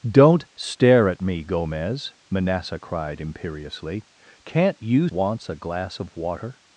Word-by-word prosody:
Don't 150 +7 +8
stare 125 -4 +6
at 90 0 -2
me, 90 -3 -3
Gomez," 85 - -4
Manasseh 95 -3 -2
cried 75 -3 -7
imperiously," 80 +4 -9 0.4
Can't 180 +3 +2
you 130 +10 +2
wants 100 - -3
a - - -5
glass 90 +3 -7
of 95 -3 -11
water? 90 +9 -7
95 Hz, 135 wpm, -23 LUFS, 85-120 Hz, 0.4 s, Don't